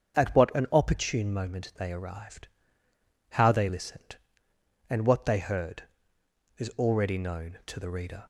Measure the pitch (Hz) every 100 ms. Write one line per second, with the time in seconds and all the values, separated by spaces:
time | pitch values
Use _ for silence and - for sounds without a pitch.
0 | _ - 131 135 123 - 131 156 - 165
1 | - 120 101 98 92 92 - - 92 87
2 | 90 92 107 - - _ _ _ _ _
3 | _ _ _ - 113 113 98 90 - -
4 | _ - _ _ _ _ _ _ _ 117
5 | 110 123 - 107 - 98 82 - - _
6 | _ _ _ _ _ _ 113 - 117 110
7 | 101 95 90 85 82 90 - - 92 90
8 | 90 92